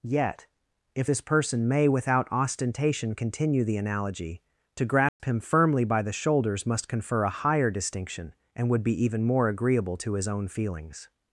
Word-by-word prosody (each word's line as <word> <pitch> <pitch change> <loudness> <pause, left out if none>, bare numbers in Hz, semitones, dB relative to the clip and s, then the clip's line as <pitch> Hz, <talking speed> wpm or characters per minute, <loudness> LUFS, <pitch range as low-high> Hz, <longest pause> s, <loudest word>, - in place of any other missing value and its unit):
"Yet, 140 +3 -2 0.5
if 130 +2 0
this 145 -3 +1
person 135 -6 +1
may 145 +2 +4
without 130 -1 +2
ostentation 130 -1 -1
continue 130 +4 0
the 110 -1 -1
analogy, 100 -5 -5 0.3
to - - -1
grasp 135 +3 +2
him 120 -4 -1
firmly 150 -1 +4
by 110 0 +1
the 105 0 -5
shoulders 115 -7 0
must 115 -1 -2
confer 115 -2 -1
a 100 -2 -1
higher 145 -5 +2
distinction 95 -5 -6 0.2
and 120 +1 -1
would 120 -3 +2
be 115 +1 0
even 115 -2 0
more 125 0 +3
agreeable 110 -3 0
to 105 +3 -5
his 100 0 -2
own 100 -1 -4
feelings." 85 -8 -7
115 Hz, 170 wpm, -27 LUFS, 105-130 Hz, 0.5 s, may